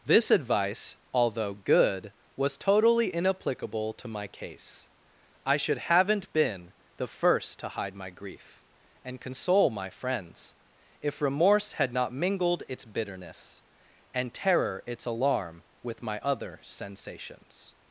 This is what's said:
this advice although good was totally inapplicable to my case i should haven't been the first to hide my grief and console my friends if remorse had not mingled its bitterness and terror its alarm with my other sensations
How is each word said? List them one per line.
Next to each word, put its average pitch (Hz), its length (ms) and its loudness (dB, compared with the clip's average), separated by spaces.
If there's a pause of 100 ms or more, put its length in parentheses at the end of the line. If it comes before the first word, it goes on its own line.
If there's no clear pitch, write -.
this 196 280 4
advice 113 640 0 (160)
although 113 400 2
good 104 600 2 (220)
was 135 220 0
totally 220 560 4
inapplicable 123 800 -2
to - 140 -12
my 107 180 -6
case - 640 -10 (560)
i 139 120 2
should 147 200 0
haven't 185 560 2
been 101 400 0 (240)
the 123 100 -2
first - 520 0
to 110 100 -6
hide 101 240 -4
my 95 160 -10
grief 92 560 -14 (380)
and 127 180 -10
console 175 480 4
my 95 220 -4
friends 113 640 -6 (460)
if 147 200 -2
remorse 165 520 4
had 127 200 0
not 120 200 0
mingled 175 540 0
its 127 160 -8
bitterness 98 760 -8 (500)
and 127 220 -4
terror 123 540 0
its 120 180 -6
alarm 113 580 0 (200)
with 117 180 -6
my 107 220 -4
other 107 400 -4
sensations - 1120 -10 (140)